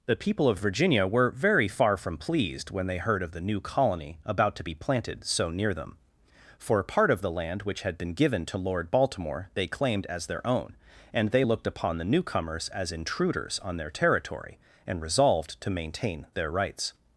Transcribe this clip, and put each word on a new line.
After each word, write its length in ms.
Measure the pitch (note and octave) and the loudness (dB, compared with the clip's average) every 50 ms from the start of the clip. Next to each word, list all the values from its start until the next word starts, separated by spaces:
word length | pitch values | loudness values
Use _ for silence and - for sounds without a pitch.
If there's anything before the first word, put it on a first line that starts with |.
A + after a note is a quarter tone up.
| _ | _
The 80 | - A2+ | 0 -2
people 340 | - - G3+ G#3+ - D3+ B2+ | 0 0 -2 2 4 4 4
of 80 | G#2 | 2
Virginia 480 | F2 G2 G#2 F#2 A2+ E3 G3 C#3+ G#2 F#2+ | 2 0 0 2 4 4 4 6 4 4
were 240 | F#2 G#2 B2 B2 A#2+ | 4 4 4 4 2
very 380 | - B2+ D#3+ G3+ G#3+ E3 A2 | 2 0 2 4 4 4 2
far 280 | F#2+ - - B2+ G#2+ G2+ | 0 2 4 4 4 4
from 220 | - - - E2 | 2 -2 -6 -6
pleased 540 | D2+ - - E3 E3 G#2+ D#2 C2+ - - - | -4 -2 0 0 0 0 0 -4 -8 -10 -6
when 160 | G2 F#2+ F#2 | -4 -2 -2
they 100 | F#2 F#2 | -2 -2
heard 240 | F2 - A2+ G#2+ F2+ | -2 0 0 0 0
of 120 | F2+ E2+ F2 | 0 -4 -6
the 80 | E2+ | -4
new 200 | F2 G2+ G#2+ G2 | -2 -2 -2 -2
colony 560 | - - - C#3+ C3+ A2+ F#2 E2+ D2 D2 E2 - - | -4 -2 2 2 2 4 2 0 -6 -10 -12 -10 -6
about 300 | - G#2+ - A2 G#2 - | -4 2 2 2 2 0
to 80 | - - | -4 -8
be 100 | E2+ D#2+ | -8 -8
planted 500 | - - - C3+ A#2+ G#2+ - - - - | -6 -2 0 0 0 0 -4 -10 -8 -6
so 260 | - - - F#2+ E2 | -4 -2 -2 -2 -2
near 240 | E2+ F#2 G#2+ G#2+ F2+ | 0 0 0 0 0
them. 220 | D#2 C#2 - - _ _ _ _ _ _ _ _ - - - - | -2 -6 -10 -14 _ _ _ _ _ _ _ _ -20 -20 -20 -20
For 240 | _ - - A2+ G2+ | _ 0 2 2 2
part 300 | F#2 - - G#3 A3 F3+ | 2 2 4 4 6 6
of 100 | B2 F2+ | 4 2
the 80 | G2+ F#2 | 2 -2
land 320 | E2 F2 E2+ D#2+ F2+ G2+ G2 | -2 -2 -2 -2 -4 -4 -4
which 200 | G2+ F#2 - - | -4 -4 -2 -4
had 160 | G2 E2 - | -4 -4 -4
been 160 | F2 F2 E2 | -6 -6 0
given 320 | E2+ D3 D#3 A#2+ F2 E2 | 2 2 2 2 0 -2
to 100 | - - | -2 -4
Lord 320 | G2 F2+ F#2 F#2 F2 E2+ E2 | -4 -2 0 -2 -2 -2 2
Baltimore 600 | - B2+ C3+ C3 - G2 E2+ D#2 C#2 D2+ F#2+ - _ | 4 4 4 2 0 -6 -6 -4 -4 -6 -8 -6 _
they 140 | G#2 F#2+ | -2 -2
claimed 400 | F2 - - C#3+ B2+ A2 G2+ - | -2 -2 -2 0 0 0 0 -2
as 180 | - F2 F2 - | -4 -6 -6 -4
their 200 | - F2+ - - | -6 -6 -4 0
own, 300 | A#2 B2+ A2 C2+ - - - _ - - - - - - | 0 0 0 0 -4 -14 -20 _ -20 -20 -20 -20 -4 0
and 160 | A#2 G#2+ G#2 | 0 2 4
they 140 | B2 B2+ | 4 4
looked 260 | C3+ A2+ A2+ - - | 4 4 2 0 0
upon 300 | G2+ - - - F#2+ E2 | -6 -4 -2 -2 -2 0
the 120 | E2 E2 F#2+ | 0 0 2
newcomers 600 | C3 F3+ F3+ - - F#2 E2 D#2+ D#2+ E2 - - | 2 2 0 0 -2 -2 -2 -2 -4 -6 -6 -6
as 240 | - G2+ F#2 E2+ | -6 -6 -6 -4
intruders 680 | F2 E2 D#2+ - - - F3+ F3+ - E2 A1 - - - | -4 -6 -6 -6 -2 0 0 0 0 -2 -4 -4 -8 -6
on 160 | - G2 F2 | -4 -4 -4
their 160 | E2 D#2 D2+ | -4 -6 -6
territory 680 | - - E3+ E3+ C3 E2 - - - - G1+ - - _ _ _ _ _ _ | -2 0 2 2 2 2 -2 -6 -10 -10 -10 -12 -16 _ _ _ _ _ _
and 140 | - F#2+ E2+ | -6 -4 -4
resolved 600 | D#2 D#2+ E2+ C3 C#3 C#3 G2 D#2+ D#2 - - - | -4 0 4 6 6 6 6 2 0 -6 -14 -8
to 80 | - G#2 | -4 -4
maintain 560 | F#2+ F2 D#2+ D#2 D#2 - - A2 E2 D2 - _ | -2 -2 -4 -6 -6 -4 -4 -4 -4 -6 -10 _
their 180 | _ G2 E2 D2+ | _ -4 -4 -2
rights. 440 | E2 F#2+ G2+ E2 - - - - - _ _ _ _ | 0 0 -2 -2 -4 -8 -8 -8 -10 _ _ _ _